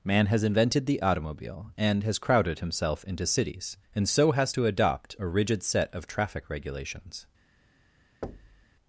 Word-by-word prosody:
Man 105 +2 +4
has 110 +1 +2
invented 115 +6 +3
the 140 -1 0
automobile 90 +3 -3
and 105 -1 +1
has 110 -3 0
crowded - - +2
himself 80 -3 -3
into 95 -4 -6
cities, 95 0 -1 0.2
and 100 -1 0
so 145 +8 +6
has 135 -3 +1
to 125 -3 0
adopt 105 -4 0
a 95 - -6
rigid 105 +3 0
set - - +1
of - - -9
traffic - - -5
regulations. 70 -2 -9
100 Hz, 150 wpm, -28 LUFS, 90-110 Hz, 0.2 s, so